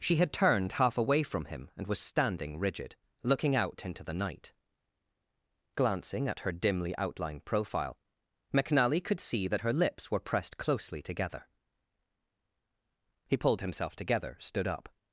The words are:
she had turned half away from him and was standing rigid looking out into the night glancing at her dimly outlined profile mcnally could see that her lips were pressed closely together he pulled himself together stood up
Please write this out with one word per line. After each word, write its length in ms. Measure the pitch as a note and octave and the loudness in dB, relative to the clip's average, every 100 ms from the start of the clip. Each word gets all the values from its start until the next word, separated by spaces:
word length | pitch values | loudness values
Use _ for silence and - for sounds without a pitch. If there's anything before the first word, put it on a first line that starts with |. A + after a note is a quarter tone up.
she 140 | - | 2
had 180 | D#3+ E3 | 2 2
turned 400 | - F#3+ G#2+ F#2+ | 4 4 4 2
half 240 | - B2+ B2 | 2 2 4
away 240 | A#2 D3 | 2 2
from 240 | - F#2 | 2 -4
him 240 | D2 C#2+ C#2 - | -4 -8 -10 -10
and 80 | |
was 140 | F#2+ G2+ | -2 0
standing 580 | - - B2+ E2+ D2+ D2+ | 0 2 0 0 -6 -2
rigid 380 | G2 - B1+ - _ _ | -2 -2 -10 -14 _ _
looking 340 | A#2+ C3+ D3 | 0 2 2
out 300 | C3+ F#2 - | 2 0 -4
into 180 | F#2 E2 | -8 -8
the 120 | D#2+ | -6
night 360 | E2 G2 C#2+ - _ _ _ _ _ _ _ _ _ _ _ _ | -4 -4 -6 -16 _ _ _ _ _ _ _ _ _ _ _ _
glancing 520 | - B2 F#2 - G#2 C3+ | 2 2 2 -2 -2 -2
at 120 | - | -2
her 120 | F#2+ | -4
dimly 460 | F2 G#2+ F#2 F2 - | 2 2 2 0 -2
outlined 480 | F#2+ - D#2+ D2 | -4 -2 -6 -6
profile 540 | - G#2+ G#2+ E2+ C#2 - _ _ _ _ _ | -2 -2 0 -2 -4 -8 _ _ _ _ _
mcnally 500 | C#3 - C#3+ B2 D#3+ | -2 4 4 4 2
could 180 | - F#3+ | 0 -2
see 280 | - A2+ F#2 | 0 0 0
that 140 | G2 | 0
her 140 | A#2 | 2
lips 360 | C#3+ E3+ - - | 2 2 0 -2
were 120 | G2+ | -2
pressed 360 | - G#2+ - - | 0 -2 -2 -6
closely 460 | - B2+ - D#2 | -2 0 -2 -6
together 460 | - F2+ F#2 - - _ _ _ _ _ _ _ _ _ _ _ _ _ _ _ _ _ _ | -6 -4 -4 -4 -14 _ _ _ _ _ _ _ _ _ _ _ _ _ _ _ _ _ _
he 100 | C3+ | 2
pulled 220 | C#3 A2 | 2 2
himself 380 | F#2+ - E2+ - | 0 -2 -4 -6
together 400 | F2+ A2+ D#2+ - | 0 0 -2 -8
stood 300 | - G2+ F#2 | -4 -2 -2
up 180 | D#2+ - _ _ | -4 -10 _ _